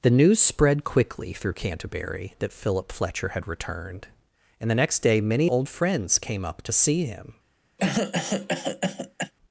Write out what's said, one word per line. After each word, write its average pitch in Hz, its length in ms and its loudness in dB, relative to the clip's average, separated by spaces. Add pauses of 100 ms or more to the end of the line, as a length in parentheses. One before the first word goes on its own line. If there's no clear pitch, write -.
The 127 60 6
news 147 300 6
spread 147 440 4
quickly - 480 0
through - 220 -4
Canterbury 87 840 -6
that 104 120 -2
Philip 92 400 -2
Fletcher - 380 -4
had 87 180 -6
returned, 87 600 -10 (520)
and 113 100 -2
the 113 60 2
next 135 280 0
day 110 180 6
many 120 300 2
old 131 220 2
friends 170 500 -2
came 98 260 -4
up 80 200 -8
to - 80 -6
see 156 340 2
him. 104 280 -12 (2250)